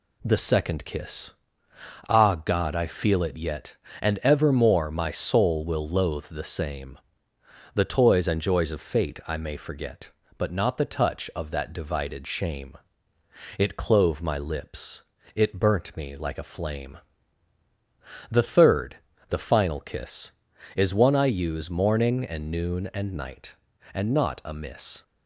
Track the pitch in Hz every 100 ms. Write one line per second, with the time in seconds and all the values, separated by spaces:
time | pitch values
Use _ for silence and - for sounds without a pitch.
0 | _ _ 104 107 - 104 - 78 - -
1 | - - - _ _ _ _ - - -
2 | - 113 107 85 78 87 82 82 85 -
3 | 104 95 82 71 80 73 - _ - -
4 | 104 101 131 143 151 131 117 92 78 80
5 | 82 - - 120 92 80 80 80 76 90
6 | 92 73 - 76 - - 76 69 67 67
7 | _ _ _ _ _ - - - 95 -
8 | 120 92 87 80 95 90 78 76 - 117
9 | 80 69 - 80 78 71 - 73 71 -
10 | - _ _ _ 85 90 113 - 143 -
11 | 98 - - - 80 76 67 82 78 78
12 | 73 71 69 - 90 71 69 - _ _
13 | _ _ _ - - - 101 - - 107
14 | 87 73 80 71 73 76 - - - -
15 | _ _ - - 107 92 107 101 - -
16 | 71 71 76 - - - 78 71 67 69
17 | _ _ _ _ _ _ _ _ _ _
18 | - - - 120 117 - 156 76 65 -
19 | _ _ _ - - 117 92 73 - -
20 | - - - _ _ _ - - 98 98
21 | 127 139 139 95 85 80 80 87 101 110
22 | 117 127 127 80 76 85 87 87 95 101
23 | 101 82 65 69 - _ _ _ - 95
24 | 104 147 95 - - 76 76 62 - -
25 | _ _